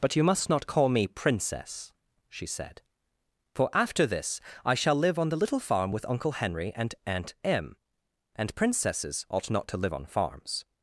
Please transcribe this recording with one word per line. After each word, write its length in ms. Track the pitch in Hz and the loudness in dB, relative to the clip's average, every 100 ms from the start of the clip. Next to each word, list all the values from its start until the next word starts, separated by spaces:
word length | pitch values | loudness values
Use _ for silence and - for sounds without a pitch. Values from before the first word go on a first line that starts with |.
"But 140 | 139 | 2
you 80 | 156 | 4
must 260 | 160 190 - | 4 4 2
not 160 | 151 | 0
call 240 | - - 135 | 2 4 4
me 160 | 123 | 4
'Princess'," 880 | 98 - 151 110 - 62 - - - _ _ _ _ | 2 0 2 2 -2 -6 -10 -14 -16 _ _ _ _
she 200 | - - | -12 -10
said; 340 | - - - _ _ _ _ _ _ _ | -8 -10 -12 _ _ _ _ _ _ _
"for 160 | - 127 | 0 2
after 360 | 196 233 - 139 | 2 0 2 2
this 340 | 85 - - - - | 0 -4 -8 -10 -6
I 80 | - | -2
shall 220 | 127 165 | 2 2
live 240 | 143 175 170 | 4 2 2
on 100 | 160 | 0
the 100 | 160 | 2
little 200 | 208 269 | 0 0
farm 340 | - 98 95 | 2 2 2
with 160 | 107 - | -2 -2
Uncle 240 | 123 156 | -2 -2
Henry 400 | - 104 82 92 | -2 -2 -2 -4
and 220 | 113 113 - - | -2 -4 -4 -4
Aunt 280 | 92 85 - | -4 -4 -6
Em, 320 | 190 139 69 - _ _ _ _ _ | -2 0 -2 -14 _ _ _ _ _
and 220 | - 107 - | -6 -4 0
princesses 720 | 226 240 101 - 73 - - | 0 2 -2 -4 -6 -8 -4
ought 200 | 95 - | -4 0
not 180 | 107 - | -2 -2
to 100 | 95 | -2
live 160 | 92 | -2
on 140 | 71 69 | -4 -4
farms." 580 | 107 82 - - - - _ | -2 -2 -4 -10 -10 -10 _